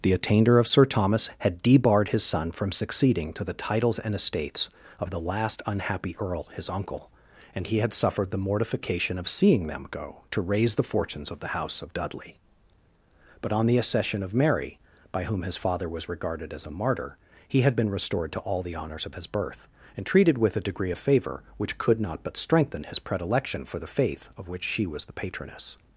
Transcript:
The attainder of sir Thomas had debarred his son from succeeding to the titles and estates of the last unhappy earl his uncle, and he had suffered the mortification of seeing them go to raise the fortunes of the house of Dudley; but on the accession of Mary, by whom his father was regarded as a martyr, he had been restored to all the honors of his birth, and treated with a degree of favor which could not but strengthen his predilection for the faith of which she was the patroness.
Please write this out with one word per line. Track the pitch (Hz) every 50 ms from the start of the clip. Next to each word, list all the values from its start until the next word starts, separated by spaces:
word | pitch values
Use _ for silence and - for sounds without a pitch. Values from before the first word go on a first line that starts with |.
The | - 95 92
attainder | 90 - - 104 107 110 117 120
of | 120 117
sir | - - 139 135
Thomas | 131 - - 98 98 107 110 - - - _
had | - 104 87 87
debarred | - 117 131 135 - 120 104 104 104 -
his | - 110 -
son | - - 80 80 82
from | - - 104 98
succeeding | 101 - 110 - - - 143 131 104 87 78 80 -
to | - 101
the | - 90
titles | - - - 107 113 117 120 110 -
and | - 110 104
estates | 98 - - - 85 76 - _ - - - _ - - - - -
of | 101 87
the | 92 85
last | 82 85 95 107 110 107 - - -
unhappy | - 104 98 - - 101 90 - 92 85
earl | - 107 92 90 80 - - -
his | - 90 -
uncle, | - 98 95 - - 69 - _ _ _ _ _ _ - - - _
and | 95 87
he | - 113 107
had | 110 107
suffered | - - - 101 - - 101 95
the | -
mortification | 95 98 98 101 104 113 - - - - - 95 87 - - 92
of | 92 92
seeing | - - - 196 208 160 104 80
them | 76 73 73 71 -
go | - 82 73 73 - - _ _
to | - 110
raise | 90 87 101 104 117 117 113
the | - 107
fortunes | - - 101 82 - - 76 73 -
of | 82 -
the | - - -
house | - 78 78 - -
of | 80 82
Dudley; | _ 87 82 - - - - - - _ _ _ _ _ _ _ _ _ _ _ _ _ _ _ _ _ _ - - _
but | - -
on | 107 107 110
the | 117 120
accession | 123 113 - - 113 101 - - 101 98
of | 92 101
Mary, | 123 143 160 123 78 65 - - _ _ _ _ _ _ _
by | - 92 90
whom | - 110 92
his | 82 92 -
father | - - 95 90 92 92 82
was | 82 82 -
regarded | - 87 82 - 85 82 78 80 78 78
as | 76 -
a | 76
martyr, | 76 90 107 131 123 - 67 69 - _ _ _ _ - _
he | _ - 131
had | 123 139 120
been | 117 113 104
restored | 98 95 - - - 90 82 78
to | - 98
all | - 101 98 90
the | 90 87 82
honors | 80 80 78 78 80 -
of | - -
his | 95 85
birth, | - - 107 90 69 - - - _ _ _ - - -
and | - 95
treated | - - 190 196 170 143
with | 120 113 98 -
a | 104
degree | - 101 90 - 98 90
of | 87 -
favor | - 135 139 123 - - 67 - - - -
which | - 107 - - -
could | - - 117 110
not | 107 90 80 -
but | - - -
strengthen | - - - 160 165 143 - - 76 73
his | - - -
predilection | _ - 110 90 87 90 113 135 - - - - 69
for | - - 76
the | 80 -
faith | - - 135 95 69 - - - - -
of | 95 85
which | 90 90
she | - - - - 107
was | 85 73 73 -
the | -
patroness. | - - - 92 - - 65 - - - - - - - _ _ _